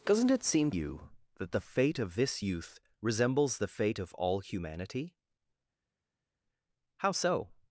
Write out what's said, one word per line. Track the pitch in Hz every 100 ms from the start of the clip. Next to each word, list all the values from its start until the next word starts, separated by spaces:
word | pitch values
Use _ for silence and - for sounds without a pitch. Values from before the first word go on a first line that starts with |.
Doesn't | - 214 254
it | 262
seem | - 160 151
you | 90 73 71 - - _ _
that | 92
the | 104
fate | - - 139 165
of | 101 90
this | 139 -
youth | 101 85 - - _ _
resembles | 107 107 123 135 143 -
the | 101
fate | - 107 110
of | 90
all | - 90 98
humanity?" | - 98 82 80 95 127 165 _ _ _ _ _ _ _ _ _ _ _ _ _ _ _ _ _ _ _
"How | 196
so?" | 185 175 170 - - _